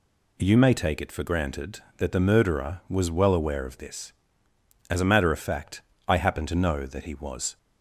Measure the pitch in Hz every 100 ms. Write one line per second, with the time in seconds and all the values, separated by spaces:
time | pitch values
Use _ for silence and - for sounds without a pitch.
0 | _ _ _ _ 92 113 131 113 80 73
1 | - - 80 85 69 71 76 - _ _
2 | 87 95 92 110 92 73 69 92 _ 95
3 | 87 82 98 90 78 71 65 - 73 -
4 | - _ _ _ _ _ _ _ _ 87
5 | 92 107 87 73 - 76 - - _ _
6 | - 90 92 - 73 85 92 73 67 67
7 | 82 69 71 62 - - _ _